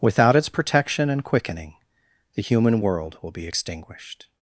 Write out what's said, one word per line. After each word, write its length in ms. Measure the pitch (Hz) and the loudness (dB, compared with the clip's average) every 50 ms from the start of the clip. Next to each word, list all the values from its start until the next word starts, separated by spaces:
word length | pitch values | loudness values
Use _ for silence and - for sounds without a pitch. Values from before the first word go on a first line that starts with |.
Without 340 | - 110 - - 117 117 127 | 2 4 4 6 6 6 6
its 140 | 151 151 - | 4 2 0
protection 640 | - - 151 - - 143 143 - - - 147 143 | -4 -4 -4 2 0 0 0 0 -2 -2 -2 -2
and 120 | 139 139 - | -2 -4 -2
quickening 520 | - - 120 - - 85 82 82 78 - _ _ _ _ _ _ _ _ _ _ _ _ | 0 -2 0 0 -2 -10 -10 -12 -16 -18 _ _ _ _ _ _ _ _ _ _ _ _
the 80 | - | -8
human 400 | 101 - 120 113 113 117 117 110 | -2 2 2 4 4 4 2 2
world 400 | 101 98 90 82 78 80 - - | 2 0 -2 -2 -4 -8 -12 -12
will 120 | - 82 | -14 -12
be 160 | 82 90 85 | -12 -10 -12
extinguished. 840 | 85 - - - - 85 82 82 - - - - - - _ - _ _ _ | -8 -8 -8 -8 -8 -10 -12 -14 -18 -20 -20 -18 -20 -20 _ -20 _ _ _